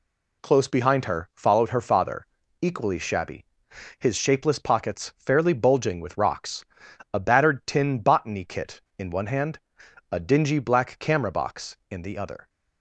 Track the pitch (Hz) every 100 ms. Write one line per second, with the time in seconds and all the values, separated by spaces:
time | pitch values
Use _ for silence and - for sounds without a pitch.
0 | _ _ _ _ - 135 135 135 127 139
1 | - 82 87 _ 113 107 113 127 - 101
2 | 87 - - _ _ _ 175 175 110 85
3 | - 92 80 69 _ _ _ - - -
4 | 131 101 - 135 156 139 - 117 - -
5 | - _ - 139 170 139 127 135 117 87
6 | 82 - 101 71 - - - _ - -
7 | - 104 95 123 156 135 - 147 143 127
8 | 101 135 113 101 90 - - - _ -
9 | 92 90 104 139 147 151 _ _ - -
10 | _ 85 82 143 147 151 120 120 127 -
11 | - 156 107 85 62 - - - _ 95
12 | 90 101 90 - _ _ _ _